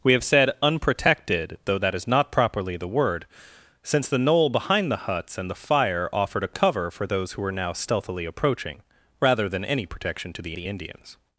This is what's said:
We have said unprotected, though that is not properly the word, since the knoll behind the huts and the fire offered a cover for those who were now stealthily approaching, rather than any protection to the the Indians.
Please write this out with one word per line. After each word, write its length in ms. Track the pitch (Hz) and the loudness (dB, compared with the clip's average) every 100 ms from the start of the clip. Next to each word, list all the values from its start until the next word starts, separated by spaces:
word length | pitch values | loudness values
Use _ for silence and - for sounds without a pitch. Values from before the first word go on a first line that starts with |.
We 100 | 131 | 6
have 100 | 127 | 4
said 280 | - 143 131 - | 6 4 4 2
unprotected, 960 | 147 160 - 123 - 156 - 87 80 - | 0 2 0 2 2 2 0 -2 -2 -6
though 120 | - 98 | -2 0
that 160 | 95 | 0
is 140 | 92 117 | -2 0
not 240 | 131 143 | 2 2
properly 440 | - 117 107 92 87 | 2 2 0 -4 -6
the 100 | 87 | -4
word, 380 | 120 127 85 - - - - _ _ | 0 0 -2 -8 -20 -20 -20 _ _
since 240 | - 147 127 | -2 -2 0
the 100 | 131 | 0
knoll 320 | 131 165 151 | 4 4 4
behind 420 | 117 - 202 180 | 0 0 0 0
the 60 | 104 - | -4 -2
huts 300 | 87 - - | -4 -6 -10
and 120 | 92 | -8
the 60 | |
fire 540 | 92 - 147 117 87 87 | -8 0 2 2 0 -2
offered 320 | 104 98 104 | -2 -2 -2
a 40 | 95 | -4
cover 420 | - 196 120 85 | 2 2 2 -6
for 160 | - | -6
those 300 | 98 98 92 | -4 -2 -4
who 80 | - | -4
were 100 | 98 | -4
now 220 | 95 90 | -4 -6
stealthily 520 | 85 - 110 - 90 82 | -6 -2 -2 -2 -6 -6
approaching, 560 | - 147 123 - 69 _ _ _ _ | -2 -2 0 -6 -12 _ _ _ _
rather 300 | 131 117 101 | 2 2 0
than 140 | 92 | -2
any 220 | 101 139 92 | -2 -2 -4
protection 460 | - 90 - 87 | -8 -8 -6 -10
to 80 | - | -10
the 160 | 85 | -10
the 140 | 82 87 | -8 -8
Indians. 500 | 101 82 - - - _ | -8 -10 -14 -20 -20 _